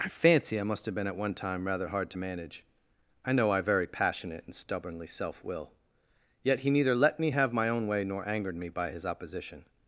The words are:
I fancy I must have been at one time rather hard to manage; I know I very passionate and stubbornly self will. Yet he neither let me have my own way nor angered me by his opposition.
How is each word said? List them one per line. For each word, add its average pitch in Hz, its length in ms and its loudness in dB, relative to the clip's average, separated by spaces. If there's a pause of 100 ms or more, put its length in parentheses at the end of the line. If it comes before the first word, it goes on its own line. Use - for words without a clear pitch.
I - 40 -6
fancy 160 520 4
I 101 40 0
must 104 240 -2
have 104 80 -4
been 101 100 -2
at 98 100 -2
one 101 200 -2
time 92 320 -4
rather 92 220 -2
hard 95 200 -2
to - 80 -10
manage; 90 460 -8 (640)
I 131 80 2
know 117 180 4
I 95 100 4
very 95 240 2
passionate 87 600 -4
and 82 100 -14
stubbornly 85 540 -8
self - 340 -6
will. 82 300 -8 (720)
Yet 127 160 4
he 135 100 2
neither 139 240 4
let 131 240 4
me 160 120 2
have 135 260 2
my 113 140 2
own 117 180 0
way 104 180 0
nor 98 240 -4
angered 101 280 -2
me 87 140 -6
by 85 200 -2
his 82 160 -8
opposition. 85 600 -8 (220)